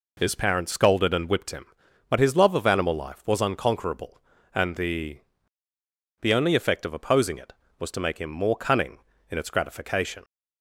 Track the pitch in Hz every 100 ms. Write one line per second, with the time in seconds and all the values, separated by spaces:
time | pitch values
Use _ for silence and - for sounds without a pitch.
0 | _ - 95 - 104 90 85 - 104 95
1 | 92 87 82 98 - - - _ _ _
2 | _ 123 135 151 196 175 107 98 87 78
3 | 67 - - 104 101 92 120 113 87 71
4 | - _ _ _ _ - 90 87 87 82
5 | 78 71 _ _ _ _ _ _ _ _
6 | _ _ 110 113 160 151 - 90 85 78
7 | - 135 101 71 - - _ _ 85 -
8 | 87 82 80 78 101 117 - 127 69 -
9 | _ _ _ 82 - 92 78 - - 98
10 | 90 - - _ _ _